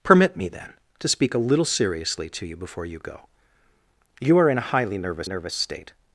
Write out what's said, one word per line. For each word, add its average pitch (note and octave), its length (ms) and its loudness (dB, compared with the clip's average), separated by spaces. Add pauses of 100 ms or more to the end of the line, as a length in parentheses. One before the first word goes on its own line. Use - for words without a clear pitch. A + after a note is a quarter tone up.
"Permit F#3 320 6
me, F#2+ 140 -6
then, - 240 -14 (240)
to - 100 -8
speak - 280 0
a A#2 100 0
little D3 200 4
seriously E2 640 -2
to - 180 -10
you E2 100 -12
before F2 300 -10
you E2 100 -10
go. - 320 -16 (920)
You D#3+ 200 4
are E3 100 6
in C3 80 2
a A#2+ 120 -4
highly A2+ 280 0
nervous F2 320 -6
nervous F2 300 -6
state. - 380 -8 (240)